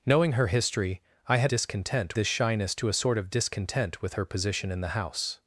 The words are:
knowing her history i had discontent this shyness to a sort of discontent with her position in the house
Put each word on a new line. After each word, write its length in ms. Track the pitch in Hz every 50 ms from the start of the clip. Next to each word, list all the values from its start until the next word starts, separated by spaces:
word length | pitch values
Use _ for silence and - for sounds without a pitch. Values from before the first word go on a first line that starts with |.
| _
knowing 280 | 127 135 156 170 165
her 160 | 127 123 131
history 520 | 92 87 123 113 - - 117 98 92 92 - _ _ _ _ _
i 100 | - 123
had 140 | 123 131
discontent 720 | 139 120 113 - - - 104 92 - - 131 98 82 -
this 100 | 117 104
shyness 480 | - - - 120 113 113 107 98 92 -
to 120 | - -
a 60 | 110 98
sort 260 | - - 127 120 110
of 100 | 95 92
discontent 720 | - 120 - - - 107 95 - - 139 117 90 85 -
with 120 | - 95 -
her 120 | - 98
position 460 | - - 95 92 101 98 - - 98
in 100 | 92 90
the 180 | 90 82 82 110
house 360 | 95 76 - - - - - _ _